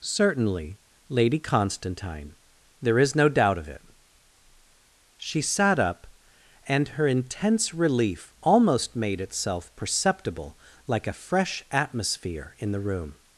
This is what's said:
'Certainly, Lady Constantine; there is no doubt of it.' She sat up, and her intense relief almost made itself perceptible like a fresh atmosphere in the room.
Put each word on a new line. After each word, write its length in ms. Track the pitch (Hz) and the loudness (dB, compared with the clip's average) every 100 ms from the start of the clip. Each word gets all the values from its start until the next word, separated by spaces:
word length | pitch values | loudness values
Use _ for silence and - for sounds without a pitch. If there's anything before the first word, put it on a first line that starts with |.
'Certainly, 760 | - - 202 143 110 90 78 98 _ _ _ | -6 0 2 2 0 -2 -8 -14 _ _ _
Lady 280 | 127 117 156 | 0 2 0
Constantine; 960 | - 120 101 - 92 90 90 78 73 - _ _ _ _ | 0 0 0 -4 -8 -8 -10 -10 -14 -18 _ _ _ _
there 160 | 123 117 | 0 4
is 160 | 139 | 4
no 160 | 151 151 | 4 4
doubt 300 | 135 104 90 | 6 2 2
of 80 | 76 | -6
it.' 180 | 69 - _ _ _ _ _ _ _ _ _ _ _ _ | -16 -20 _ _ _ _ _ _ _ _ _ _ _ _
She 260 | _ - 156 | _ -6 -4
sat 360 | - - 202 170 | -2 2 2 4
up, 300 | 92 87 - - _ _ _ _ - | 2 -2 -14 -20 _ _ _ _ -2
and 200 | 139 147 | 0 0
her 160 | 147 | 0
intense 680 | 147 127 127 - 208 220 - | 2 2 -2 -2 0 2 0
relief 580 | 165 165 123 110 85 - _ | 0 2 4 2 -2 -12 _
almost 540 | 156 214 220 127 - | 4 6 6 2 0
made 240 | 123 107 95 | -4 -4 -4
itself 560 | 95 - 107 90 - | -6 -6 -4 -4 -8
perceptible 840 | - 104 - 190 185 - 82 71 - - - - | -10 -6 0 0 0 -6 -8 -12 -14 -20 -18 -4
like 220 | 110 - | -4 -4
a 40 | |
fresh 520 | - - 185 185 - - | -10 -2 0 0 -6 -4
atmosphere 840 | 135 147 120 101 - 92 80 71 - | -4 -2 -4 -6 -6 -8 -8 -12 -8
in 120 | 107 | -6
the 80 | 101 | -4
room. 400 | 101 95 78 73 _ | -4 -4 -6 -14 _